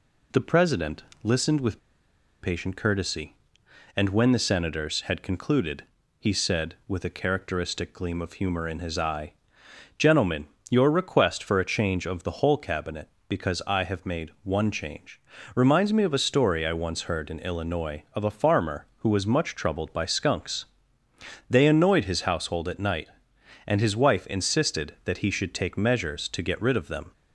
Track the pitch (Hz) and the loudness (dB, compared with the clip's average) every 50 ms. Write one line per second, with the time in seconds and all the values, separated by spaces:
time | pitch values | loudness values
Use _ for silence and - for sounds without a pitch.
0 | _ _ _ _ _ _ - 127 - - - 165 180 170 139 87 78 76 78 - | _ _ _ _ _ _ 0 0 2 4 2 2 4 4 0 -2 -2 -4 -6 -8
1 | - _ - _ - 104 120 127 - - 151 147 131 110 98 - _ _ _ _ | -12 _ -20 _ 0 0 2 2 2 2 0 2 0 -2 -2 -4 _ _ _ _
2 | _ _ _ _ _ _ _ _ - 95 87 85 - 95 95 - - 107 101 98 | _ _ _ _ _ _ _ _ -4 -4 -4 -2 -4 -8 -8 0 0 0 2 2
3 | 90 - - 80 76 71 _ _ _ _ _ _ _ _ - - - - _ 101 | -2 -4 -6 -8 -10 -12 _ _ _ _ _ _ _ _ -20 -20 -20 -8 _ 0
4 | 101 98 95 107 120 127 123 113 - - 104 87 85 82 78 80 78 78 - - | 0 2 4 4 4 4 4 2 2 0 0 0 0 -2 -4 -4 -6 -4 -6 -8
5 | - - 95 - - - 92 90 - - 147 139 92 76 71 71 - _ _ _ | -4 -4 -4 -4 -2 -6 -4 -4 0 0 0 0 0 -2 -6 -8 -12 _ _ _
6 | _ _ _ _ - 113 95 - - - 95 82 80 82 - _ _ - 98 90 | _ _ _ _ -2 -2 0 0 0 0 -2 -2 -2 -6 -10 _ _ -6 -6 -4
7 | - 87 _ - - 92 95 92 - - 92 90 87 - - - 90 - _ - | -4 -6 _ -4 -2 -2 -2 -2 -2 -4 -4 -2 -2 -4 -4 -6 -8 -8 _ -8
8 | 92 87 85 85 85 82 - - 98 92 87 85 82 82 80 78 87 82 80 87 | -6 -4 -4 -4 -6 -8 -6 -4 -2 -2 -2 -2 -4 -6 -6 -6 -8 -6 -4 -2
9 | 80 80 78 76 76 - _ _ _ _ _ _ - - - - - _ _ _ | -2 -2 -4 -6 -8 -12 _ _ _ _ _ _ -20 -20 -20 -20 -20 _ _ _
10 | - 151 156 151 110 90 80 73 73 - _ _ _ - 123 123 131 151 151 180 | 4 4 6 6 4 2 0 -2 -6 -12 _ _ _ 2 4 6 6 6 4 2
11 | 180 - - 147 104 85 - - - - 104 95 90 - - - 107 98 92 90 | -2 2 4 4 4 4 2 -4 -2 0 0 0 2 0 0 0 2 2 0 0
12 | - 85 92 87 - 90 - - - 143 147 - - - 82 76 73 82 78 78 | -2 -4 -6 -4 -6 -8 -4 0 2 2 2 0 -2 -4 -6 -4 -4 -8 -10 -10
13 | 73 _ _ _ _ _ 101 92 - 98 90 - - - 98 95 92 87 98 85 | -12 _ _ _ _ _ -6 -2 -2 -2 -2 -2 -2 -2 -2 -2 0 -2 -6 -6
14 | _ 98 87 82 80 78 _ _ _ 98 95 101 107 107 98 - - 76 71 - | _ -6 -6 -6 -6 -10 _ _ _ -2 0 0 0 0 -2 -4 -8 -8 -10 -12
15 | _ - - _ _ _ - - - - - 123 127 135 147 175 202 208 214 220 | _ -20 -20 _ _ _ -20 -20 -20 -6 0 4 6 6 6 6 4 2 2 2
16 | 208 175 139 135 - - - 143 127 101 85 80 80 80 82 82 82 82 85 - | 2 2 0 0 -2 0 2 2 4 4 2 2 0 -2 -2 -2 -2 -4 -4 -6
17 | - - 87 80 76 78 82 82 - 92 87 82 82 85 85 85 80 76 73 76 | -4 -4 -4 -4 -4 -6 -10 -8 -6 -6 -4 -4 -4 -4 -4 -4 -4 -6 -8 -10
18 | - _ _ 107 101 104 - - - 151 170 135 87 78 73 - - _ _ _ | -14 _ _ -4 -4 -4 -2 2 2 4 4 4 2 0 -6 -8 -12 _ _ _
19 | - 110 104 101 95 104 120 151 170 - - - - 87 76 85 78 - - 82 | 0 2 2 2 2 2 0 0 0 -2 -8 -4 -2 -2 -2 -2 -6 -6 -4 -4
20 | 82 - - - - 151 117 80 - - - - - _ _ _ _ _ _ _ | -4 -2 -4 -2 0 -2 -2 -2 -4 -10 -10 -10 -10 _ _ _ _ _ _ _
21 | _ _ _ _ - - - - _ _ 113 123 143 151 156 156 170 190 202 165 | _ _ _ _ -20 -20 -20 -20 _ _ 6 6 8 8 8 6 6 6 4 4
22 | 101 92 87 - - 95 87 - - - 87 85 80 90 85 - 98 101 90 78 | 2 0 -4 -2 0 0 -2 -2 -2 -4 -4 -4 -4 -6 -6 -4 -2 -2 -2 -4
23 | 76 - _ _ _ _ _ _ _ - - - - - 104 104 117 110 98 113 | -6 -12 _ _ _ _ _ _ _ -20 -20 -20 -4 -2 0 2 2 2 2 4
24 | 135 143 113 87 - - - 95 92 - - 160 151 - - 80 73 73 - _ | 4 4 4 2 -2 -4 -6 -4 -2 0 0 0 0 0 -2 -4 -6 -6 -10 _
25 | _ - 87 - - 101 - - 101 87 - - 95 87 - - 101 117 127 113 | _ -6 -4 0 0 -2 0 -2 -4 -6 -4 -4 -4 -4 -2 -2 0 0 0 0
26 | 95 78 73 73 - - - - 87 90 87 - 107 123 131 107 78 - 80 76 | -2 -6 -6 -6 -8 -8 -6 -6 -4 -4 -4 -2 0 0 0 -2 -4 -4 -8 -10
27 | 76 - _ _ _ _ | -10 -12 _ _ _ _